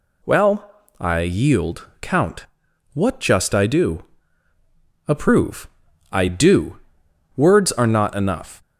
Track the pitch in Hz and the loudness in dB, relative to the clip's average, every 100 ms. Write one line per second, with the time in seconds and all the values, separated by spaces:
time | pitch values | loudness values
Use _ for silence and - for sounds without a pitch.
0 | _ _ - 151 202 208 - _ _ _ | _ _ -2 2 2 0 -8 _ _ _
1 | 87 85 87 90 143 113 82 - - _ | -4 -2 -4 -2 0 0 -2 -8 -16 _
2 | - 185 95 - - _ _ _ _ 135 | -4 -2 -2 -8 -20 _ _ _ _ -4
3 | 226 - - 101 - 104 104 151 127 80 | -4 -4 0 0 0 0 0 0 -2 -4
4 | - _ _ _ _ _ _ _ _ _ | -14 _ _ _ _ _ _ _ _ _
5 | - 147 - 220 90 - - _ _ _ | -6 -2 2 2 0 -8 -20 _ _ _
6 | _ 95 92 87 175 170 76 - _ _ | _ -2 -2 2 4 4 0 -14 _ _
7 | _ _ _ - 156 208 185 - 117 110 | _ _ _ 0 4 4 2 0 2 2
8 | 104 101 98 87 - - _ | 0 -2 -4 -4 -10 -20 _